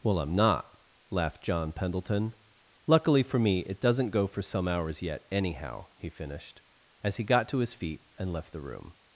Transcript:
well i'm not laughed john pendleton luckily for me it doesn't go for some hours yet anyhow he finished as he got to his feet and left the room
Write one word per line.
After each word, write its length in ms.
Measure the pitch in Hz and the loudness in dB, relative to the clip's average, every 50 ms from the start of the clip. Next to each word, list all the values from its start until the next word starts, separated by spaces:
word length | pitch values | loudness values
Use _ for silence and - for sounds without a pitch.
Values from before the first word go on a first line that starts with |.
| - | 2
well 140 | 113 98 | 2 2
i'm 160 | 85 71 73 85 | 2 0 0 2
not 460 | 98 110 110 87 - - - - - - _ _ _ _ _ | 4 4 4 4 2 -2 -10 -18 -20 -20 _ _ _ _ _
laughed 320 | 101 90 82 78 - - - | -2 0 0 0 -4 -6 -4
john 280 | - 90 85 80 78 - | -2 -2 0 -2 -4 -4
pendleton 600 | - 95 90 85 92 - - 107 104 107 113 - - - - _ _ _ _ _ _ _ | -4 -4 -2 -2 -4 -2 0 0 0 0 -2 -6 -10 -20 -20 _ _ _ _ _ _ _
luckily 340 | - 156 160 - 165 147 139 | 4 4 4 6 4 4 4
for 160 | 127 - - | 4 2 2
me 220 | 123 113 104 95 92 | 2 4 4 4 2
it 200 | - - 98 - | 0 -4 -6 2
doesn't 300 | - 120 120 131 127 107 | 2 2 4 4 0 2
go 160 | 92 107 98 | 2 2 0
for 160 | 95 - 104 | 2 -2 -6
some 260 | 95 - - 98 90 | -6 -2 -2 0 0
hours 360 | 90 87 87 82 80 80 - 92 | 0 0 0 -2 -4 -4 -4 -6
yet 240 | 82 76 71 - - | -6 -6 -6 -8 -4
anyhow 580 | 95 101 98 90 78 69 73 65 57 50 - - - | -2 0 0 -2 -4 -6 -8 -8 -10 -10 -14 -16 -16
he 140 | - - 85 | -12 -12 -12
finished 540 | - - 80 71 71 73 - - - - _ _ _ _ _ _ _ _ - | -8 -8 -8 -8 -8 -10 -12 -16 -20 -20 _ _ _ _ _ _ _ _ -4
as 140 | 104 101 | -4 -2
he 60 | - 107 | -2 2
got 240 | 104 123 123 113 - | 4 4 2 4 2
to 100 | - 131 | 0 0
his 160 | 120 117 - | 0 0 -2
feet 320 | - 92 80 78 - - - _ | -6 -6 -6 -6 -8 -12 -20 _
and 160 | - 95 92 85 | -6 -4 -4 -4
left 180 | 82 78 - | -4 -6 -8
the 100 | - 80 | -12 -10
room 340 | 69 67 57 50 50 50 - _ _ _ _ | -10 -8 -10 -12 -14 -16 -20 _ _ _ _